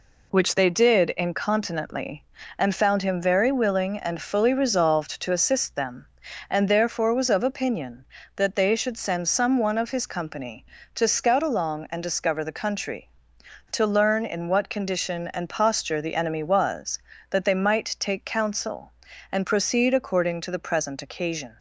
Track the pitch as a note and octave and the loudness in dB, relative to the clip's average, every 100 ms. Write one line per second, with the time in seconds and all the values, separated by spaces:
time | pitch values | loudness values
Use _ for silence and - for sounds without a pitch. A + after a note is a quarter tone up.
0 | _ _ _ F#3+ F3+ - F#3 F3 A#3+ A3 | _ _ _ 2 2 4 2 6 6 6
1 | F3 - F3 E3 - G#3+ G#3 E3 D3 C#3 | 4 0 -4 -2 -2 -2 -2 -6 -4 -6
2 | - D3+ _ - - - G3+ F#3+ G#3 G3+ | -8 -12 _ -20 -18 -2 0 2 2 2
3 | F#3+ F3+ F3+ F#3 A#3+ C4+ G#3+ F#3+ F#3+ G#3 | 0 0 2 4 4 2 2 2 0 -4
4 | - E3+ - G#3 A#3 C4 C4 G3 E3 D#3 | -6 -6 -2 2 2 2 2 4 4 2
5 | D3 - - F3+ - - - - C3+ B2 | 0 -8 -4 -2 0 0 -2 -4 -6 -8
6 | - _ - - - G3+ G3 G#3 A#3 - | -18 _ -18 -18 -2 0 4 4 2 2
7 | A3 A#3+ B3+ F#3+ B3+ - C4 G#3 B2+ A#2+ | 0 0 2 2 2 -2 -2 -2 -6 -12
8 | - - - - G3 G3 F#3+ A3 B3+ A#3 | -20 -20 -18 -2 -2 2 2 2 -2 -4
9 | - F3+ F3 G3+ B3 C4 G#3+ A3 A3+ B3+ | -2 -2 0 0 2 2 2 0 -2 -4
10 | - F#3 D#3 D3 B2 A2 - - - - | -4 -6 -6 -8 -10 -12 -20 -20 -18 -2
11 | G#3 - A#3+ B3+ D#4 A3 E3 D3+ - E3+ | 0 2 2 2 2 0 0 -2 -6 -6
12 | E3+ - E3+ D#3 D3+ - G#3+ G3+ - G#2 | -4 -2 0 0 -4 -4 -4 -4 -6 -8
13 | - _ _ _ - - _ - A3 G#3 | -12 _ _ _ -20 -20 _ -2 2 4
14 | G#3 A3 A3+ E3+ E3+ F#3+ G3+ G#3+ F#3+ F3+ | 4 2 -2 -4 0 0 0 -4 -2 -4
15 | - F3 E3+ - F3 - A3 A3 - D#3 | -4 -4 -4 -6 -6 2 2 2 -2 -2
16 | D#3 E3 E3 D#3 D3+ G3 C#3+ E2 - - | -2 -2 -2 -2 2 2 2 -2 -8 -12
17 | _ - _ G3 G3 F#3 G3 A3 - - | _ -20 _ -2 0 2 2 0 -2 -6
18 | - G3 - A3 G#3+ G#3 - C#2 - _ | -4 -4 -4 -2 -2 -4 -6 -8 -14 _
19 | - - - G3 F#3+ G#3 G3+ A#3+ B3 C4 | -20 -20 -6 -4 0 0 2 2 2 2
20 | - F3+ F3 E3+ E3+ F3 - E3 D3 C#3 | 2 0 0 -4 -6 -8 -2 -2 -2 -10
21 | C#3 - C3 A#2+ B2 A2 | -12 -6 -4 -4 -10 -14